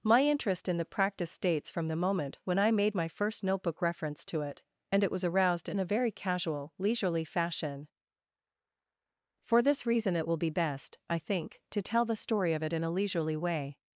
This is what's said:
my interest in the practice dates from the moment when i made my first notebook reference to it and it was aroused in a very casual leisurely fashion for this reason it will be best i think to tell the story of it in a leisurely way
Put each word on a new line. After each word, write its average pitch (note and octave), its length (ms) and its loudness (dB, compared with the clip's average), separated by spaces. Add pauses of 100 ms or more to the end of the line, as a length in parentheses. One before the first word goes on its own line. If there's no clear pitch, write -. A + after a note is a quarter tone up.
my A#3 200 6
interest C#4+ 440 0
in F3 100 0
the E3+ 80 0
practice F#3+ 520 -2
dates E3+ 320 0
from D#3+ 180 -2
the D#3+ 80 -2
moment F3 480 -2
when F3+ 140 0
i G#3 140 4
made G#3 240 2
my E3 120 0
first - 360 -4
notebook F#3+ 400 -2
reference E3 420 -4
to D#3 160 -2
it C#3+ 220 -6 (280)
and G3+ 120 4
it G3 80 0
was F3+ 120 -2
aroused F3+ 460 2
in G3+ 100 -2
a F#3 60 0
very A3 240 0
casual E3+ 720 -4
leisurely F#3 440 0
fashion D#3 640 -4 (1500)
for A#3 220 2
this C#4 240 2
reason A3+ 300 2
it E3 120 -2
will E3 100 0
be D#3+ 120 0
best D3+ 480 -4 (100)
i E3 120 -2
think - 500 -4
to G3+ 140 -2
tell A#3 220 2
the A3 100 0
story G3 380 0
of D3+ 100 0
it D#3+ 100 -2
in E3 100 0
a E3 80 0
leisurely E3+ 460 0
way D#3 400 -2 (180)